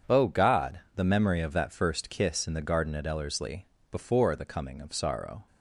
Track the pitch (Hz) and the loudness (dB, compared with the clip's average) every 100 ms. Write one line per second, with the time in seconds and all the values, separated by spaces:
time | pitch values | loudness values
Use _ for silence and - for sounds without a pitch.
0 | - 127 120 92 104 113 67 90 - - | 4 4 4 4 4 4 0 -8 -10 -2
1 | 92 101 104 87 80 82 76 - 90 80 | 2 4 4 2 0 0 -2 0 0 0
2 | - - 95 - - 80 76 82 78 76 | -8 -2 0 0 -4 -4 0 0 0 -4
3 | 76 78 73 - 58 82 - _ _ - | -4 -4 -4 -6 -6 -8 -14 _ _ -12
4 | - 120 107 73 71 - 69 67 71 - | 0 2 2 0 -6 -8 -8 -10 -10 -4
5 | 78 58 50 - - _ | -4 -4 -8 -12 -16 _